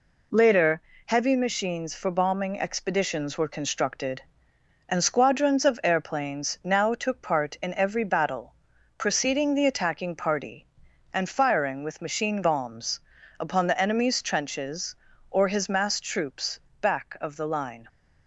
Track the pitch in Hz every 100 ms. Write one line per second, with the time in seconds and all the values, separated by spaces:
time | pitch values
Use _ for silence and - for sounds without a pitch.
0 | _ _ _ 214 226 196 160 160 _ -
1 | - 240 240 262 247 - 185 170 165 -
2 | 196 175 185 190 190 202 175 - - 185
3 | 185 156 147 - 151 - 143 - 139 -
4 | 135 131 - _ _ _ _ _ - 180
5 | - - 262 269 285 277 285 233 175 165
6 | - 151 143 143 143 - 180 196 214 233
7 | - 254 - 165 147 - 180 202 196 226
8 | 208 175 147 127 123 _ _ _ _ _
9 | 208 - 254 269 294 277 277 - 175 156
10 | 180 165 165 151 123 113 _ - - _
11 | _ 185 185 - 269 185 139 135 151 -
12 | 165 - 214 208 170 147 123 113 - -
13 | _ - - _ 165 185 180 - 196 220
14 | 247 247 - 165 143 - 135 165 - -
15 | _ - - 190 196 208 185 190 202 -
16 | - 208 143 - - - _ _ 208 147
17 | - - 160 147 156 156 131 117 113 _
18 | _ _